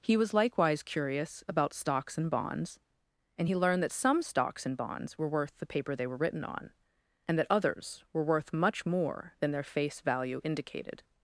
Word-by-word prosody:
He 225 -2 +5
was 220 -1 +2
likewise 180 -9 +4
curious 145 -1 -3
about 160 -7 +2
stocks 140 0 -1
and 160 +1 0
bonds - - -3 0.6
and 170 - +2
he 190 +1 +2
learned 180 0 +4
that - - +2
some 275 +6 +4
stocks 310 - -1
and 130 0 -2
bonds 120 - -6
were 155 0 0
worth 150 -1 -2
the - - -6
paper 140 -1 -3
they 125 -1 -2
were 125 0 -6
written - - -1
on, - - -8 0.5
and 165 -1 +2
that 155 - +3
others 205 +1 +1
were 160 - +1
worth 155 0 +1
much 180 +5 +2
more 175 -3 -1
than 150 0 +2
their 145 0 -2
face 145 0 -2
value 130 0 -1
indicated. 155 -1 -5
155 Hz, 190 wpm, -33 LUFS, 145-180 Hz, 0.6 s, He